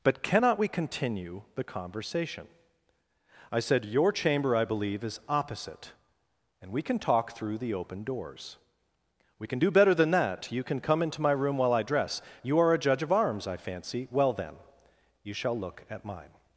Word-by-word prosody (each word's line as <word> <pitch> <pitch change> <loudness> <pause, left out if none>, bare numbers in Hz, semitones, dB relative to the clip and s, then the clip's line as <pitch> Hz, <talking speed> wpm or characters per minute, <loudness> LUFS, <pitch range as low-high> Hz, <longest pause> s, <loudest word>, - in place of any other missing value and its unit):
"But 135 -1 +2
cannot 225 +5 +5
we 215 0 +2
continue 110 - -5
the 130 - -3
conversation?" 110 - -6 1.0
I 115 - +1
said. 115 0 +2
"Your 125 - +3
chamber, 145 - +2
I 115 - +3
believe, 105 -1 -3
is 105 -1 -6
opposite, 145 -8 -4 0.7
and 95 - -16
we 135 - -1
can 240 +4 -2
talk 115 -7 +1
through 110 -1 -5
the 120 -2 -4
open 95 +2 -7
doors." 130 0 -8 0.8
"We 110 - -9
can 130 - -4
do 180 +5 +4
better 195 0 +8
than 160 -1 +4
that; 180 -9 +1
you 125 +2 -3
can 135 0 -3
come 155 +4 +2
into 155 -2 -3
my 145 -1 +4
room 140 0 0
while 125 -1 +3
I 115 - +3
dress. 105 - -1 0.2
You 145 +7 +2
are 165 0 +6
a 165 - +2
judge 135 +1 +2
of 160 - -3
arms, 190 - +2
I 90 -2 -5
fancy. 120 +8 -7
Well, 135 -1 +3
then, 80 -9 -8 0.7
you 100 - -9
shall 120 +3 -2
look 90 -4 -9
at - - -11
mine. - - -11
130 Hz, 190 wpm, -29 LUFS, 110-155 Hz, 1.0 s, better